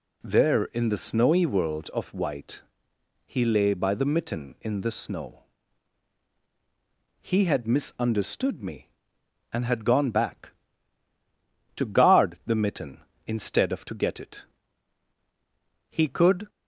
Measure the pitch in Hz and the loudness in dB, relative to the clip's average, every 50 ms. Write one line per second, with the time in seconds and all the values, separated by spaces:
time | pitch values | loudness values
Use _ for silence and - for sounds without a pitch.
0 | _ _ _ _ - 110 98 110 135 156 143 113 101 - - 120 120 113 104 98 | _ _ _ _ -8 2 4 4 4 4 2 0 0 -2 -2 -2 0 0 0 0
1 | - - - 110 117 135 170 185 180 143 104 95 85 80 78 78 76 - - 117 | -2 -2 2 2 4 4 4 2 2 2 0 0 0 0 -2 -4 -8 -6 -6 -6
2 | 104 - - 92 87 78 73 73 - - - - _ _ _ _ _ _ _ _ | -6 -6 -6 -4 -4 -4 -4 -8 -12 -14 -16 -16 _ _ _ _ _ _ _ _
3 | _ _ _ _ _ _ - 123 120 117 110 104 101 101 101 87 98 95 104 107 | _ _ _ _ _ _ -2 -2 0 2 2 2 2 2 0 0 0 -2 0 0
4 | 131 143 151 165 - - 104 80 69 67 64 _ - 110 104 98 92 - - - | -2 -2 -2 -2 -2 -4 -8 -8 -8 -12 -16 _ -6 -6 -6 -2 -4 -4 -4 -6
5 | - - 98 82 71 60 55 - _ _ _ _ _ _ _ _ _ _ _ _ | -8 -6 -6 -6 -8 -10 -14 -20 _ _ _ _ _ _ _ _ _ _ _ _
6 | _ _ _ _ _ _ _ _ _ _ _ _ _ _ _ _ _ _ _ _ | _ _ _ _ _ _ _ _ _ _ _ _ _ _ _ _ _ _ _ _
7 | _ _ _ _ _ - 180 196 202 175 156 127 110 113 120 143 - - - - | _ _ _ _ _ -2 0 0 2 2 0 0 0 0 0 0 0 -4 -4 -2
8 | 123 123 110 104 98 - - _ - 277 208 135 107 90 76 - - _ _ _ | 0 0 2 0 0 -2 -4 _ -2 -4 -2 -4 -8 -10 -10 -12 -18 _ _ _
9 | _ _ _ _ _ _ _ _ _ _ - 120 123 117 123 113 107 117 120 143 | _ _ _ _ _ _ _ _ _ _ -4 -4 -2 -2 -2 -2 2 2 2 2
10 | 147 127 98 110 117 92 - _ - - _ _ _ _ _ _ _ _ _ _ | 2 0 0 0 -2 -2 -6 _ -20 -20 _ _ _ _ _ _ _ _ _ _
11 | _ _ _ _ _ _ _ _ _ _ _ _ _ _ _ - 135 107 98 127 | _ _ _ _ _ _ _ _ _ _ _ _ _ _ _ -4 -4 2 4 6
12 | 143 180 190 160 110 87 - - _ - 117 110 104 104 - - 85 69 65 - | 6 8 8 6 6 2 -2 -12 _ -2 0 0 0 -2 -2 -4 -10 -10 -12 -16
13 | - _ _ _ _ - 110 107 - - - 120 95 87 90 - - - 113 104 | -20 _ _ _ _ -6 -6 -4 -4 0 0 0 0 0 -2 -8 -8 -12 -6 -4
14 | 104 90 - - 69 _ - - - _ _ _ _ _ _ _ _ _ _ _ | -4 -4 -4 -6 -14 _ -14 -18 -18 _ _ _ _ _ _ _ _ _ _ _
15 | _ _ _ _ _ _ _ _ _ _ _ _ _ _ _ _ _ _ _ - | _ _ _ _ _ _ _ _ _ _ _ _ _ _ _ _ _ _ _ 0
16 | 160 139 _ - 170 180 190 180 202 - _ _ _ | 0 0 _ 4 4 4 4 2 -4 -16 _ _ _